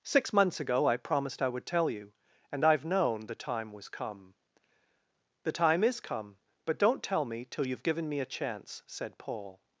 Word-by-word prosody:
Six 265 Hz, -4 st, +3 dB
months 200 Hz, -5 st, +5 dB
ago 130 Hz, -4 st, +2 dB
I 120 Hz, -, +4 dB
promised 140 Hz, +1 st, -2 dB
I 130 Hz, -, +4 dB
would 125 Hz, 0 st, -5 dB
tell 170 Hz, -2 st, +2 dB
you, 105 Hz, -1 st, -7 dB, 0.4 s
and 145 Hz, +2 st, +1 dB
I've 155 Hz, -1 st, +7 dB
known 160 Hz, -, +1 dB
the 115 Hz, -, -6 dB
time 115 Hz, -5 st, -4 dB
was 105 Hz, -1 st, -12 dB
come."" 95 Hz, -3 st, -8 dB, 1.1 s
The -, -, 0 dB
time 165 Hz, +2 st, +4 dB
is 240 Hz, +1 st, +4 dB
come, 105 Hz, -2 st, -7 dB, 0.3 s
but 160 Hz, -, 0 dB
don't 225 Hz, +6 st, +4 dB
tell 190 Hz, -6 st, +1 dB
me 120 Hz, -2 st, -6 dB
till 145 Hz, -, -2 dB
you've 130 Hz, -1 st, -4 dB
given 160 Hz, -1 st, 0 dB
me 145 Hz, -1 st, -2 dB
a 135 Hz, -, -1 dB
chance," -, -, -6 dB
said -, -, -8 dB
Paul. 95 Hz, -2 st, -8 dB
140 Hz, 195 wpm, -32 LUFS, 110-165 Hz, 1.1 s, I've